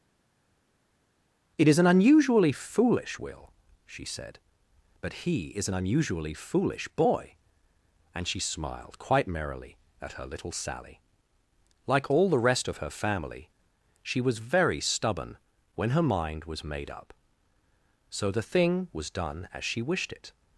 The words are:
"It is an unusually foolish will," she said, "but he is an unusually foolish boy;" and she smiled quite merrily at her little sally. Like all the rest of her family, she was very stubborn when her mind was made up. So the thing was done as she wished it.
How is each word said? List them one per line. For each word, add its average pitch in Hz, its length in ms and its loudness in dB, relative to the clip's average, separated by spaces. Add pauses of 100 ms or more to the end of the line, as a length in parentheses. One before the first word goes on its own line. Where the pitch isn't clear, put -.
(1600)
"It 147 120 8
is 151 100 8
an 175 80 8
unusually 214 640 8
foolish - 680 0
will," - 340 -12 (320)
she - 200 -16
said, - 340 -12 (600)
"but - 200 -10
he 113 280 -2
is 101 180 -6
an 95 80 -2
unusually 92 600 -2
foolish - 640 -4
boy;" - 400 0 (800)
and 90 100 -4
she - 140 -6
smiled 64 600 -8
quite - 280 2
merrily 71 520 -8 (200)
at - 140 -12
her 64 140 -10
little 73 240 -10
sally. 64 500 -10 (840)
Like 139 240 0
all 180 180 4
the 127 160 2
rest 127 220 2
of 85 100 -6
her 76 140 -8
family, 78 580 -4 (540)
she - 180 -4
was 123 160 2
very 117 420 2
stubborn 69 600 -4 (340)
when 101 180 0
her 165 120 2
mind 80 420 -2
was 80 180 -10
made 71 280 -8
up. - 240 -18 (960)
So 101 200 -4
the 107 120 -2
thing 180 500 0
was - 180 -8
done 85 400 -8
as - 140 -12
she - 160 -6
wished 165 320 -6
it. - 200 -18 (240)